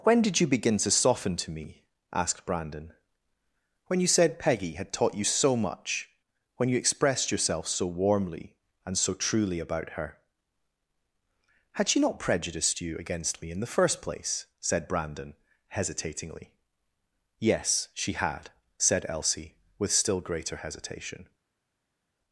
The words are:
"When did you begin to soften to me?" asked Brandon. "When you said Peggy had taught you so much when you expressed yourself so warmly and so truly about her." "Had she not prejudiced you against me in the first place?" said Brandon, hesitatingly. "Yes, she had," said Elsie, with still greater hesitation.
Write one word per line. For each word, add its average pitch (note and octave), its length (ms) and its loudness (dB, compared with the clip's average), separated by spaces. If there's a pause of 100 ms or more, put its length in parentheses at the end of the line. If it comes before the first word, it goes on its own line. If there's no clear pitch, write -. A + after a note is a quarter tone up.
"When A3+ 200 8
did G#3 160 2
you F3 80 6
begin A2+ 320 4
to - 100 0
soften G#2+ 480 4
to - 140 -6
me?" D#2 320 -12 (280)
asked - 360 -2
Brandon. D#2+ 480 -4 (920)
"When F#3 120 2
you F3+ 60 4
said E3 320 6
Peggy G2 340 2
had F2 220 -8
taught - 200 2
you G#2 120 -2
so C3 320 4
much - 520 -4 (460)
when B2+ 140 0
you B2+ 80 2
expressed - 560 2
yourself E2 340 -2
so - 180 -2
warmly F#2 720 0 (280)
and F#2+ 120 -4
so - 160 0
truly F#2+ 460 0
about E2 360 -6
her." D#2 240 -8 (1500)
"Had G3 160 0
she - 100 2
not C#4 220 0
prejudiced E2 600 0
you E2 160 -4
against E2+ 440 -6
me E2 100 -10
in E2+ 80 -6
the - 160 -6
first F3+ 260 2
place?" - 460 -6 (140)
said E2+ 260 0
Brandon, D2 480 -6 (340)
hesitatingly. E2 840 -6 (880)
"Yes, F#2+ 540 2
she - 200 -4
had," - 380 -4 (260)
said - 320 2
Elsie, D#2+ 480 -4 (220)
with G2 120 0
still F#2+ 300 2
greater E2 360 -6
hesitation. - 720 -12 (1040)